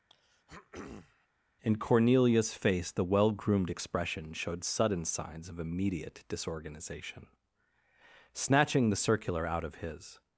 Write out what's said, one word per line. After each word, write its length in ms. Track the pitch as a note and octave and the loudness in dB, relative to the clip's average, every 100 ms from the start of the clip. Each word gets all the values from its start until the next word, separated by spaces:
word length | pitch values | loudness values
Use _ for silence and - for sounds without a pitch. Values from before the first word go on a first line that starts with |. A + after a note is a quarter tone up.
| _ _ _ _ _ - _ - - G#2+ - _ _ _ _ _ | _ _ _ _ _ -20 _ -14 -12 -14 -16 _ _ _ _ _
In 140 | A#2 G#2+ | 0 0
Cornelia's 760 | - A#2+ A#2 B2+ B2 A2+ G#2+ | 4 4 6 6 6 4 2
face 360 | - A2 F#2 E2 | 0 0 2 -2
the 140 | - | -2
well 280 | F2+ G2 G#2+ | 2 4 4
groomed 380 | G2+ - G2+ F2 | 2 2 2 2
expression 640 | F2 - F2 E2+ - D#2 | -4 -4 -4 -2 -6 -10
showed 300 | D#2+ - F2 | -8 -6 -6
sudden 400 | - - A2 F2+ | -6 0 0 0
signs 460 | D#2+ - C#2 D#2+ F2 | -4 -6 -8 -12 -12
of 100 | E2+ | -8
immediate 640 | E2 F2 G2 E2+ - - _ | -6 -2 -2 -2 -8 -14 _
disorganization. 1000 | - - D#2+ D#2 D2+ - D#2 - - - _ _ _ _ _ _ _ - - _ | -8 -6 -8 -10 -14 -12 -12 -12 -14 -20 _ _ _ _ _ _ _ -20 -20 _
Snatching 580 | - - C#3 D3+ C#3+ A2+ | -10 2 4 4 4 2
the 40 | |
circular 500 | G2 - G#2+ - E2+ | 2 2 0 0 -4
out 200 | E2 E2+ | -2 -4
of 100 | D#2 | -6
his 440 | - E2 D#2 - - _ | -8 -10 -10 -16 -20 _